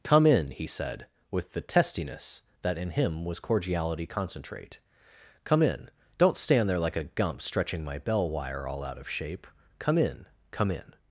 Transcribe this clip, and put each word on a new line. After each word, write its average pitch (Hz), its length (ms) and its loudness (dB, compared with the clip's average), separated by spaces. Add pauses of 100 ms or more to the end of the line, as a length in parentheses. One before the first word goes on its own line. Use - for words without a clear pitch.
"Come 156 220 6
in," 95 260 6
he - 160 -6
said, 62 380 -6 (240)
with - 240 -4
the - 80 -4
testiness - 800 -2 (200)
that 90 160 -2
in 90 140 -6
him 85 340 -2
was 85 140 -4
cordiality 85 640 0
concentrate. - 760 -8 (640)
"Come 160 180 4
in. 110 280 2 (280)
Don't 175 200 6
stand 117 320 4
there 90 100 2
like 82 160 0
a 80 100 -2
gump 85 360 -2
stretching 87 420 -2
my 71 140 -4
bell 98 320 0
wire 69 380 -4
all 69 160 -4
out 67 140 -6
of - 120 -12
shape. - 380 -8 (320)
Come 156 180 2
in. 82 300 0 (240)
Come 101 200 0
in." - 220 -8 (160)